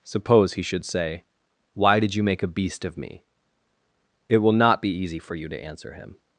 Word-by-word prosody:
Suppose 110 Hz, -5 st, +3 dB
he 95 Hz, -, -6 dB
should 90 Hz, -1 st, -5 dB
say, 85 Hz, -2 st, -5 dB, 0.5 s
'Why 100 Hz, +1 st, +4 dB
did 105 Hz, -2 st, -1 dB
you 105 Hz, -, -1 dB
make 100 Hz, -2 st, -1 dB
a -, -, 0 dB
beast 90 Hz, -1 st, -6 dB
of -, -, -9 dB
me?'! -, -, -13 dB, 1.0 s
It 110 Hz, -, +5 dB
will 110 Hz, 0 st, +4 dB
not 115 Hz, +1 st, +4 dB
be 100 Hz, -, -1 dB
easy 90 Hz, -3 st, -6 dB
for 85 Hz, -, -12 dB
you 80 Hz, 0 st, -10 dB
to 80 Hz, -, -10 dB
answer -, -, -15 dB
him!" -, -, -18 dB
95 Hz, 205 wpm, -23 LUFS, 85-105 Hz, 1.0 s, It